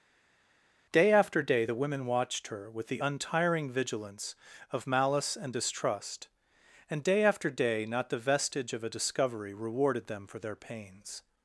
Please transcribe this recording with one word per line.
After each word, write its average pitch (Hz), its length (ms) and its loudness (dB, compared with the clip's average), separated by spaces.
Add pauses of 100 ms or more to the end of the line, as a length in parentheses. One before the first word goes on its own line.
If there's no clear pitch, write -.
(920)
Day 196 220 8
after 196 300 6
day 123 240 4
the 117 100 0
women 135 320 -2
watched 123 420 0
her 104 220 -8
with 113 180 -8
the 123 120 -4
untiring 151 720 0
vigilance 110 640 -4 (360)
of 127 140 -4
malice 135 520 0
and 147 160 -8
distrust, - 800 -4 (600)
and 151 140 -4
day 202 200 4
after 196 280 4
day 117 340 0
not 120 240 -4
the 131 100 -2
vestige 135 540 0
of 113 100 -6
a 113 60 -4
discovery 110 640 -2
rewarded 113 540 0
them 101 200 -8
for 110 120 -14
their 107 180 -6
pains. 101 680 -14 (220)